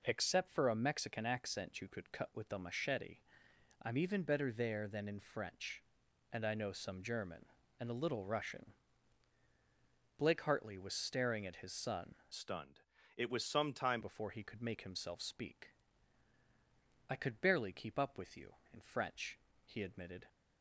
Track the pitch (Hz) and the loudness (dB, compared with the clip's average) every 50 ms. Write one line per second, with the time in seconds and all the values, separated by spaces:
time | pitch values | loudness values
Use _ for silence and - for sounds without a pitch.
0 | - - 113 - - - - 185 180 - - - 139 123 110 110 117 143 156 - | 2 2 2 4 2 4 4 4 4 4 2 4 6 6 6 6 4 2 2 0
1 | - - - 117 110 117 127 120 - - - 104 92 - - - 98 95 - - | -4 -4 -4 -2 0 0 0 0 -2 -4 -4 -4 -4 -4 -6 -8 -8 -6 -8 -10
2 | - - - - - - _ 104 107 _ 104 98 90 87 - - - 143 135 117 | -10 -10 -6 -6 -6 -4 _ -8 -4 _ -4 -4 -2 -2 -2 -2 0 2 0 0
3 | - - - - _ - - - - - - - - _ - _ - 113 117 135 | -2 -6 -12 -18 _ -20 -20 -20 -20 -20 -20 -20 -20 _ -20 _ -4 0 2 2
4 | 175 180 208 196 165 143 147 143 143 131 110 110 120 113 107 107 107 101 107 104 | 2 2 2 0 4 4 4 4 4 0 2 2 2 2 2 0 -2 -2 -2 -2
5 | 104 104 101 101 - - - 110 101 85 - _ - - - - _ _ _ _ | -2 -2 -4 -6 -8 -6 -4 -4 -4 -4 -6 _ -6 -6 -6 -8 _ _ _ _
6 | _ _ _ _ _ _ - 117 110 107 110 107 107 101 92 - - - 92 92 | _ _ _ _ _ _ -2 0 2 2 2 2 2 0 0 -2 -4 -4 -4 -4
7 | 95 117 117 117 101 87 82 - - - - - _ _ _ _ 120 120 117 123 | -2 0 0 0 0 -2 -6 -12 -14 -20 -20 -20 _ _ _ _ -4 -2 0 0
8 | 151 170 131 107 92 98 110 104 - - - - - - - _ _ _ _ _ | 0 0 0 0 0 0 0 0 0 -2 -8 -10 -12 -16 -20 _ _ _ _ _
9 | _ _ _ _ _ _ _ _ _ _ _ _ _ _ _ _ _ _ _ _ | _ _ _ _ _ _ _ _ _ _ _ _ _ _ _ _ _ _ _ _
10 | _ _ _ - 143 156 170 - - 151 143 - - 110 101 95 92 98 - - | _ _ _ 4 6 6 6 6 4 4 2 2 2 -6 -8 -6 -4 -2 -2 -2
11 | - - - 131 127 123 113 107 101 92 85 - - 92 - - - 123 107 87 | -2 0 2 4 4 4 2 2 -2 -4 -6 -8 -10 -8 -6 -4 0 0 0 0
12 | - - - - - - - - - - 98 82 71 69 71 - _ _ _ - | -2 -6 -14 -18 -16 -12 -10 -10 -4 -2 -2 -2 -2 -8 -16 -20 _ _ _ -20
13 | - - - - 120 117 123 113 - - - 147 151 147 120 - 139 127 123 113 | -20 -16 -2 -2 0 0 2 0 0 4 4 4 4 4 0 0 2 2 2 2
14 | 104 98 - - 107 101 - 110 101 - - 107 120 117 110 - - 95 90 - | -2 -6 -6 -4 -6 -4 -4 -6 -8 -8 -8 -4 -4 -4 -4 -4 -8 -8 -6 -6
15 | - 87 87 - - - - - 107 78 - _ - - _ _ _ _ _ _ | -4 -6 -6 -6 -6 -8 -6 -6 -8 -8 -8 _ -20 -20 _ _ _ _ _ _
16 | - _ _ _ _ _ _ _ _ _ _ _ _ _ _ _ _ _ - - | -20 _ _ _ _ _ _ _ _ _ _ _ _ _ _ _ _ _ -20 -20
17 | - - 139 - - 135 110 - - 185 190 151 113 95 90 - - 110 - 143 | -6 -6 -4 -2 -2 -4 -2 4 4 6 6 6 4 0 -4 -6 -8 -2 0 0
18 | 139 131 - - 92 - - - 69 - - - - - - - - - - 123 | 0 0 0 -8 -8 -8 -10 -14 -14 -16 -18 -20 -20 -20 -18 -18 -16 -2 0 0
19 | 104 - - - - - - - _ _ _ - _ - - 113 101 92 - - | 0 0 -2 -6 -6 -6 -6 -10 _ _ _ -20 _ -8 -4 -4 -4 -4 -4 -8
20 | 90 87 87 92 - - _ _ _ _ _ _ | -10 -8 -10 -12 -12 -16 _ _ _ _ _ _